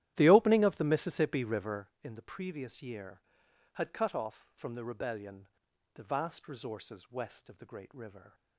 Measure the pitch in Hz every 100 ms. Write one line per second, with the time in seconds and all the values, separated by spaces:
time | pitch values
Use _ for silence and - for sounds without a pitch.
0 | _ - 147 208 220 220 208 - 151 151
1 | - - 156 139 113 110 101 101 98 _
2 | 131 113 - - 185 151 123 - 131 110
3 | 95 98 _ _ _ _ _ - 170 -
4 | 220 151 110 - _ _ 131 120 117 107
5 | 127 110 101 98 98 _ _ _ _ -
6 | 104 143 165 - - 127 120 107 - 98
7 | - 123 117 - - 104 107 113 95 139
8 | 110 98 101 _ _